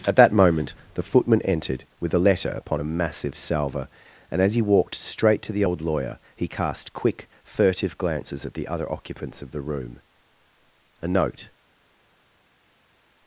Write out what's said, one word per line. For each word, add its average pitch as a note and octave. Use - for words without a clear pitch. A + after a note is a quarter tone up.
At G2
that B2
moment E2+
the F2
footman A#2
entered D#2
with E2+
a F#2
letter F#2
upon -
a D2
massive D#2
salver, C#2
and F2+
as G2+
he A#2
walked G2+
straight -
to G#2+
the G2+
old F2+
lawyer, C#2+
he -
cast -
quick, -
furtive F#2+
glances D#2
at -
the D#2
other D#2+
occupants -
of C2+
the D2
room. C2+
"A E2
note F2+